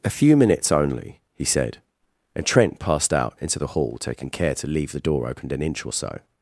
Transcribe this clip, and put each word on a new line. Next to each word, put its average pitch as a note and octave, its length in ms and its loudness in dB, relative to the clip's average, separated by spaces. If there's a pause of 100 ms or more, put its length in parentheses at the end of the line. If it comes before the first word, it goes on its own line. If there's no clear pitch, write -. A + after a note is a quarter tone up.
"A G#2 60 0
few D3 280 6
minutes A2+ 360 4
only," D2 480 0 (160)
he - 80 -6
said B1+ 340 -2 (600)
and - 80 -6
Trent A2 320 4
passed - 340 0
out B1+ 280 0
into - 180 -4
the C#2+ 80 -4
hall A#1+ 320 -2
taking C2+ 320 -8
care D#2 240 -2
to - 140 -8
leave D2 240 -2
the D2+ 80 -8
door C#2 280 0
opened C2 240 -8
an C2+ 120 -4
inch D#2 200 -4
or B1 80 -10
so. G1+ 280 -8 (220)